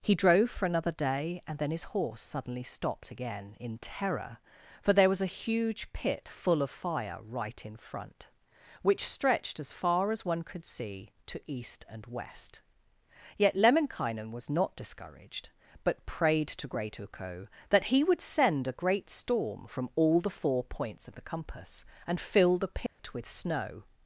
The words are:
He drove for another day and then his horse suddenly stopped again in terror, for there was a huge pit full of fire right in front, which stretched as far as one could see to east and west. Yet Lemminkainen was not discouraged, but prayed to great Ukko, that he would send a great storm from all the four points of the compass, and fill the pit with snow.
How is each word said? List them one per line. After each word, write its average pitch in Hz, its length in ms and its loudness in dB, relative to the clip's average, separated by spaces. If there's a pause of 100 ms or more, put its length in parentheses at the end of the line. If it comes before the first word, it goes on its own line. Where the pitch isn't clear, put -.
He 208 120 4
drove 190 340 6
for - 160 -4
another 170 260 0
day 143 540 -2
and 147 140 -8
then 147 120 0
his 160 120 -2
horse 123 380 -4
suddenly 123 420 -6
stopped - 480 -6
again 107 480 -10
in 113 180 -6
terror, 123 600 -4 (420)
for 202 120 4
there 190 160 8
was 190 120 2
a 190 160 -2
huge 226 560 -2
pit - 340 -4
full 160 360 2
of 139 80 -2
fire 113 520 -4
right 110 420 -8
in 110 120 -12
front, - 520 -12 (520)
which 202 260 4
stretched - 520 0
as 147 120 -4
far 185 400 0
as 220 140 -6
one 170 160 0
could 165 240 -12
see 101 460 -4 (160)
to - 180 -8
east 127 420 -6
and 110 200 -14
west. - 520 -8 (760)
Yet 202 180 4
Lemminkainen 180 760 4
was 120 180 -8
not 160 260 0
discouraged, - 760 -10 (340)
but - 240 0
prayed 156 400 2
to - 200 -8
great 110 320 -6
Ukko, 92 480 -10 (220)
that 202 160 4
he 269 180 4
would 349 180 4
send 165 460 4
a 170 60 -2
great 185 360 0
storm 107 580 -2
from 127 280 -6
all 160 240 6
the 180 120 0
four 131 320 0
points - 440 -8
of - 80 -16
the - 60 -14
compass, - 640 -6 (220)
and 175 120 0
fill 180 380 6
the 180 100 -4
pit - 460 -8
with 120 160 -8
snow. 104 540 -2 (220)